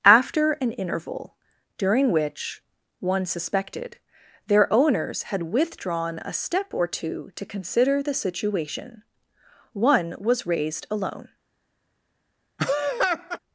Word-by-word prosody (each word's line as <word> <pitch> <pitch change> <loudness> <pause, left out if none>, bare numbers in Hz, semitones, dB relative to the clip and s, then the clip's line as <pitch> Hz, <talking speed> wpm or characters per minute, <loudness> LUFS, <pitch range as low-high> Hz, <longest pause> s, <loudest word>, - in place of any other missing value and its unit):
After 260 +9 +8
an 255 -5 -1
interval, 180 -7 -6 0.4
during 225 +7 +3
which, 155 -2 -2 0.4
one 190 +1 +1
suspected, 195 - -3 0.5
their 210 0 +5
owners 260 +1 +3
had 175 -4 -4
withdrawn 170 - -1
a - - -7
step 390 +3 -2
or 175 - +1
two 165 +2 -5
to - - -6
consider 240 +9 +1
the 285 0 -2
situation, 205 - -3 0.7
one 210 -7 +3
was 240 +3 +1
raised 155 -2 -1
alone. 210 -2 -4
205 Hz, 100 wpm, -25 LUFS, 175-255 Hz, 0.7 s, After